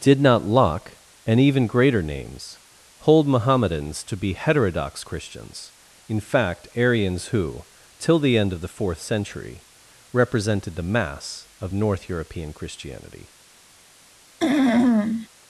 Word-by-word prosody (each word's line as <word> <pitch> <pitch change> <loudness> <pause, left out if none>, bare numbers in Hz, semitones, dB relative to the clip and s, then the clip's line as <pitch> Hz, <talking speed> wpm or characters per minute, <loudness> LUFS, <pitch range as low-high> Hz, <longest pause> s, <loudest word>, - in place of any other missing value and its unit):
Did 140 0 +6
not 130 -6 +5
Locke, 125 +6 +1 0.3
and 115 +2 +4
even 135 -2 +4
greater 125 0 +3
names, 70 -4 -11 0.4
hold 155 -1 +6
Mohammedans 115 - 0
to - - -8
be 95 0 -4
heterodox 95 - -1
Christians, - - -13 0.3
in 110 -1 -4
fact 90 -5 -2
Arians 115 -7 0
who, - - -4 0.3
till 165 +1 +3
the 135 -7 +3
end 100 -3 0
of 85 - -10
the - - -9
fourth - - -6
century, 105 -2 -7 0.5
represented 110 -6 -1
the 90 - -7
mass 95 -7 -4
of 95 0 -9
North 100 0 -2
European 80 -2 -9
Christianity? - - -15
110 Hz, 120 wpm, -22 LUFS, 90-125 Hz, 0.5 s, Did